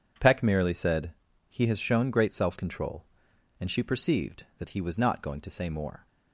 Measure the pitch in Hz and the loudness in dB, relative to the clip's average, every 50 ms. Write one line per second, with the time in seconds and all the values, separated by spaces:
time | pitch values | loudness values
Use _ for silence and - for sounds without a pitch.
0 | _ _ _ _ - 131 135 - - 110 98 95 90 87 87 - - 90 82 80 | _ _ _ _ 6 6 6 6 4 4 4 4 4 2 0 0 0 2 0 0
1 | 73 85 - _ _ _ _ _ _ _ - - 120 117 110 101 - - 123 117 | -2 -6 -14 _ _ _ _ _ _ _ -2 0 0 0 0 -2 0 0 2 2
2 | 123 135 117 120 110 101 - - 98 87 - - 98 87 - - 78 - - - | 2 2 2 2 2 2 0 -2 -2 -2 -2 -4 -8 -8 -4 -6 -6 -6 -6 -12
3 | - _ _ _ _ _ _ _ _ _ _ _ - 92 - - 120 - 131 - | -18 _ _ _ _ _ _ _ _ _ _ _ -6 -4 -2 -2 -2 -2 -2 -2
4 | - - 156 101 69 50 - - - _ _ _ - - - 101 87 87 80 98 | 2 2 2 0 0 -4 -8 -14 -20 _ _ _ -14 -8 -6 -4 -4 -4 -2 0
5 | 120 120 - - - 76 71 73 - - - - 90 85 78 78 76 71 - - | 0 0 0 -2 -6 -8 -8 -8 -8 -8 -6 -6 -4 -6 -4 -6 -6 -8 -10 -14
6 | _ _ _ _ _ _ | _ _ _ _ _ _